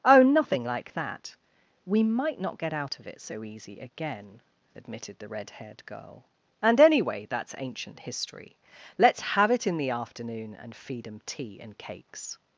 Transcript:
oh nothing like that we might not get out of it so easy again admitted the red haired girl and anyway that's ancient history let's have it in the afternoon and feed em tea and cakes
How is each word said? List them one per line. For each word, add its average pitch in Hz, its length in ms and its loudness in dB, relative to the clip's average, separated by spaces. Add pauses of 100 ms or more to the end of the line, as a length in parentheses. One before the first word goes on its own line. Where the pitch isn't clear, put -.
oh 262 200 10
nothing 269 400 4
like 120 300 -6
that 127 420 -8 (500)
we 208 160 4
might 240 380 0
not - 180 -6
get 160 160 -4
out 147 260 -6
of 110 60 -20
it - 160 -14
so 110 220 -10
easy 107 360 -12
again 117 640 -10 (340)
admitted 110 440 -12
the 104 100 -12
red 104 240 -8
haired 107 340 -16
girl 107 400 -16 (380)
and 233 160 4
anyway 170 500 6
that's - 300 -6
ancient - 420 -10
history - 560 -10 (400)
let's 220 240 6
have 208 300 2
it 240 160 0
in 170 100 0
the 139 140 -2
afternoon 117 640 -8
and 117 200 -16
feed 120 320 -10
em 107 200 -12
tea 110 340 -10
and 107 160 -16
cakes - 640 -14 (180)